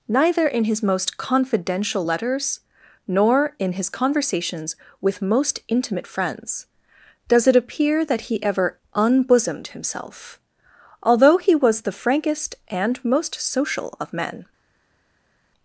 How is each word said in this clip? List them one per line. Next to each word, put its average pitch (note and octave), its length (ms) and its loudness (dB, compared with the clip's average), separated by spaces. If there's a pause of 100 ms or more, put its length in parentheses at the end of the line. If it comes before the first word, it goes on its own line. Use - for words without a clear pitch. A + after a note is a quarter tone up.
Neither D#4+ 400 2
in A#3 180 0
his G#3+ 180 -2
most F#3+ 340 -2
confidential G3+ 880 -2
letters, A3+ 580 -4 (460)
nor A#3 520 2
in F#3 140 -2
his F#3 160 -6
conversations F#3 880 -4 (240)
with F#3+ 220 -2
most G#3+ 460 -2
intimate A3+ 380 -2
friends, - 600 -6 (640)
does A#3 180 4
it B3+ 100 6
appear D4+ 480 2
that A#3 180 -2
he A3 200 -4
ever F#3+ 360 -2 (160)
unbosomed B3 760 2
himself, - 680 -12 (640)
although C4 340 6
he F4 180 4
was B3 280 2
the F#3+ 100 -4
frankest D4+ 600 -2 (140)
and G#3 360 -4
most C4+ 360 -2
social - 580 -4
of - 140 -10
men. - 340 -8 (1200)